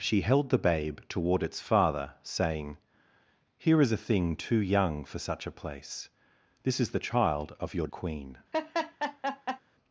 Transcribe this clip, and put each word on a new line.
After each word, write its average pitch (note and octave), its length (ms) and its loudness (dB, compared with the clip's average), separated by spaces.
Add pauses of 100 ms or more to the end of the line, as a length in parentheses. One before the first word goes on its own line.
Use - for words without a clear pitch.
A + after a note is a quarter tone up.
She G2+ 200 2
held C3+ 280 2
the C3+ 80 4
babe D#2 420 0 (100)
toward F2 340 0
its - 180 -6
father, D#2 600 2
saying: D#2 560 -2 (760)
"Here D#3+ 240 4
is C3 120 6
a G#2+ 120 -2
thing F2 320 2
too - 220 0
young F#2 480 2
for - 140 -10
such - 260 -6
a - 80 -8
place. - 560 -12 (540)
This B2+ 160 -2
is A#2+ 140 0
the F#2+ 140 -2
child D#2 540 0
of D#2+ 140 -6
your E2 160 -2
queen." C#2+ 480 -8 (1500)